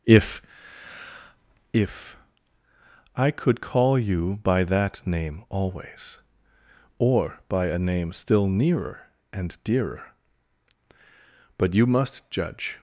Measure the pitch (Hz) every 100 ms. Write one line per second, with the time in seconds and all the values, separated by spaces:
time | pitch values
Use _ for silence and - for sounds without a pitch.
0 | - 110 - - _ - - - - -
1 | - - - _ _ _ _ 113 98 -
2 | - - _ _ _ _ _ _ _ _
3 | _ - 139 - - 113 - 127 127 135
4 | 104 87 87 101 98 92 90 95 101 -
5 | - 85 80 78 - 98 95 92 - -
6 | - - _ _ _ _ _ _ _ _
7 | 117 123 78 - _ 95 90 87 90 90
8 | 85 - - 107 98 95 151 160 - -
9 | - _ _ 95 87 - - 123 90 58
10 | - _ _ _ _ _ _ - _ _
11 | _ _ _ _ _ - 95 98 120 123
12 | 135 - _ - 82 - - -